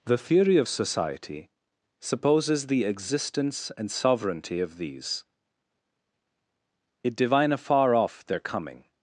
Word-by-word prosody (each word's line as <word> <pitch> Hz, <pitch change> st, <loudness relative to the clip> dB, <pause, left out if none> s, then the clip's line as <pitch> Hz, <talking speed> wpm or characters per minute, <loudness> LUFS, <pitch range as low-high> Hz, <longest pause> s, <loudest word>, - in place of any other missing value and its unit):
The 120 Hz, +1 st, +3 dB
theory 180 Hz, +10 st, +5 dB
of -, -, +2 dB
society 75 Hz, +1 st, -4 dB, 0.5 s
supposes 150 Hz, 0 st, +1 dB
the 130 Hz, -3 st, +1 dB
existence 140 Hz, +8 st, -3 dB
and 105 Hz, -2 st, -6 dB
sovereignty 100 Hz, -9 st, 0 dB
of 85 Hz, -2 st, -4 dB
these. 70 Hz, -6 st, -6 dB, 1.8 s
It 125 Hz, -1 st, -1 dB
divine 140 Hz, +5 st, +3 dB
afar 135 Hz, -3 st, +3 dB
off 115 Hz, -, 0 dB
their -, -, -3 dB
coming. 60 Hz, 0 st, -8 dB
125 Hz, 115 wpm, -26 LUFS, 100-145 Hz, 1.8 s, theory